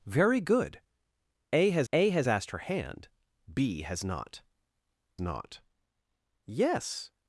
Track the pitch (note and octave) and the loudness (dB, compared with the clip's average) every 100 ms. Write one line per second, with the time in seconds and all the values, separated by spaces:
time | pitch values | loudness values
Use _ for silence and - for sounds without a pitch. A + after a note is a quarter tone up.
0 | - G#2+ G#3 B3+ F3 A#3+ - - _ _ | 0 2 4 2 2 2 2 -8 _ _
1 | _ _ _ _ _ D3+ G3 E3+ B2 D#3 | _ _ _ _ _ 4 4 4 2 2
2 | G#3 F3 B2+ G#2 - F2+ - F#3 - - | 4 2 2 2 0 -8 -4 -4 -6 -10
3 | - _ _ _ - E2 C3+ D#2+ D#2+ F2+ | -16 _ _ _ -8 -2 0 -2 -6 -6
4 | G2 E2 - - _ _ _ _ _ _ | -4 -4 -8 -16 _ _ _ _ _ _
5 | _ - F2 A#1+ - - _ _ _ _ | _ -6 -6 -6 -10 -20 _ _ _ _
6 | _ _ _ _ - A2+ C#4 G#3 - - | _ _ _ _ -10 0 0 0 -4 -10
7 | - _ | -14 _